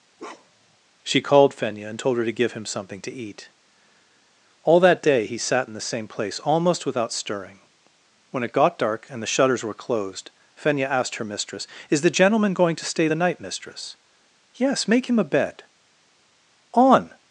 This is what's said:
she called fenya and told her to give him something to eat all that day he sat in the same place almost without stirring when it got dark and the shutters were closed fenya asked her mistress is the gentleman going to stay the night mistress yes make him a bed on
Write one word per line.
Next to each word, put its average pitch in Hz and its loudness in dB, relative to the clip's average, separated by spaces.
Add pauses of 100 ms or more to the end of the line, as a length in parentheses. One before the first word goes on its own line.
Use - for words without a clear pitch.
(1040)
she - 0
called 139 6
fenya 107 -6
and 110 -10
told 127 0
her 117 0
to 113 -4
give 113 0
him 110 -12
something 98 -10
to 127 -12
eat 113 -14 (1120)
all 165 6
that 175 6
day 131 4
he 113 -8
sat 127 -2
in 110 -16
the 107 -12
same 113 -8
place 101 -8
almost 165 0
without 123 -4
stirring 98 -10 (720)
when 127 -4
it 113 -6
got 147 2
dark 110 -2
and 117 -10
the 107 -6
shutters 131 2
were 107 -6
closed 101 -6 (240)
fenya 143 0
asked 131 -2
her 117 -8
mistress 101 -10 (220)
is 147 2
the 165 2
gentleman 202 2
going 170 2
to - -12
stay 165 0
the 156 0
night 170 -2
mistress - -14 (580)
yes 262 -2
make 247 2
him 233 0
a 190 0
bed 127 -2 (1080)
on 233 4 (180)